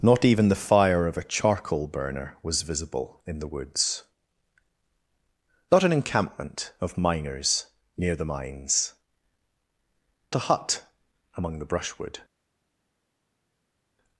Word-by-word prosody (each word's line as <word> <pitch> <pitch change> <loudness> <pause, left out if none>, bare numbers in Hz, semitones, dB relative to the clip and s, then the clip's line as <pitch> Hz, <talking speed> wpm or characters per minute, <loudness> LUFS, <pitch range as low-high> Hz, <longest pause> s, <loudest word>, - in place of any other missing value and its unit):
Not 125 +3 +7
even 110 -4 +7
the 95 - +5
fire 95 -4 +5
of 85 - -2
a - - -5
charcoal 75 0 0
burner 70 -1 -7
was 80 +1 0
visible 80 0 -6
in 85 -3 -7
the 75 0 -8
woods, 75 -1 -1 1.7
not 185 +2 +7
an 180 - +5
encampment 140 -5 -2
of - - -5
miners 75 -6 +1 0.3
near 90 -1 0
the - - -5
mines, 70 -2 0 1.4
a - - +3
hut - - +1 0.5
among 80 -3 -5
the 75 - -9
brushwood. - - -6
80 Hz, 110 wpm, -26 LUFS, 75-95 Hz, 1.7 s, Not